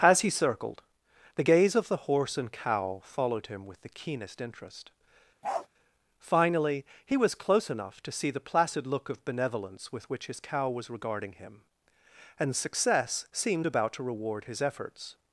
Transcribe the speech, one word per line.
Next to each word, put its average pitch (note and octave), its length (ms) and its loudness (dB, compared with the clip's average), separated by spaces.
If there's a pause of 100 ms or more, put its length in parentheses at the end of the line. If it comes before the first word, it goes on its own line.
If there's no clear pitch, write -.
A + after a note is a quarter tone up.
As F3+ 200 8
he G3+ 100 0
circled, A2+ 500 -2 (540)
the D3+ 80 0
gaze E3 340 8
of A3 140 2
the F#3 160 -2
horse C#3 320 2
and B2 160 -4
cow F#2+ 500 0
followed A#2+ 440 -2
him G2 200 -10
with F#2+ 140 -16
the - 80 -18
keenest B2+ 520 -10
interest. - 500 -12 (1300)
Finally E3 680 2 (180)
he C#4 140 0
was A#3 160 4
close - 340 2
enough G#2 340 -8
to C#3 100 -10
see - 180 -2
the B2+ 100 -6
placid E3 460 0
look C3+ 240 -4
of C3 160 -8
benevolence A#2+ 680 -4
with A#2+ 160 -10
which C3 200 -6
his C3 120 -10
cow C#3 300 -2
was A#2+ 200 -6
regarding G#2 440 -6
him G#2 280 -18 (760)
and C#3 180 0
success - 760 0
seemed E3+ 340 -2
about A#2+ 260 2
to C3+ 100 -10
reward A2 420 -4
his A#2+ 160 -8
efforts. - 560 -6 (160)